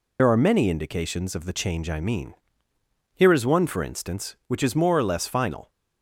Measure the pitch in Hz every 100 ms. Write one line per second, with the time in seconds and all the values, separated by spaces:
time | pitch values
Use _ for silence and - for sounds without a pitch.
0 | _ - 127 113 165 226 104 80 76 90
1 | 82 87 92 87 87 - 98 82 80 78
2 | 90 110 64 - _ _ _ _ _ _
3 | _ _ 185 160 113 165 180 92 69 65
4 | - 92 - - _ 123 135 143 175 165
5 | 107 85 - 127 117 69 - _ _ _